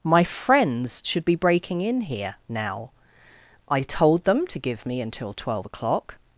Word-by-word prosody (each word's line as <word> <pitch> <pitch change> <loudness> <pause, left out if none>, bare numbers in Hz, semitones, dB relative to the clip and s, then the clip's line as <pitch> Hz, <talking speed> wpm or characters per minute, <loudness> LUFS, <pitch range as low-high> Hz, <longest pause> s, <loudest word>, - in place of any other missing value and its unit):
My 170 +1 +6
friends 130 - +3
should 175 -3 0
be 170 - +3
breaking 175 +1 +1
in 240 +6 -1
here 100 - -7
now. 110 -2 -6 0.8
I 140 -2 +1
told 155 +4 +3
them 270 - +2
to - - -1
give 125 -5 -6
me 125 0 -4
until 110 -4 -5
twelve - - -5
o'clock. - - -4
155 Hz, 160 wpm, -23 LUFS, 120-180 Hz, 0.8 s, My